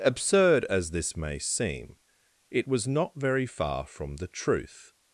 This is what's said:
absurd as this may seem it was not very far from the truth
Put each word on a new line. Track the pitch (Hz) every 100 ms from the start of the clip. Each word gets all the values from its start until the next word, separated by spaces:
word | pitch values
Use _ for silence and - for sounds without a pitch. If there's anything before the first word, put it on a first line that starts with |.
absurd | 117 127 - 196 185 143
as | - 98 82
this | 85 -
may | 82 76 71
seem | - - 110 65 - - _ _ _ _ _
it | 127 135
was | 127 123
not | 143 185
very | 139 135 131 127
far | - 76 67 69
from | - 73 71
the | 90
truth | - - 90 - - - _ _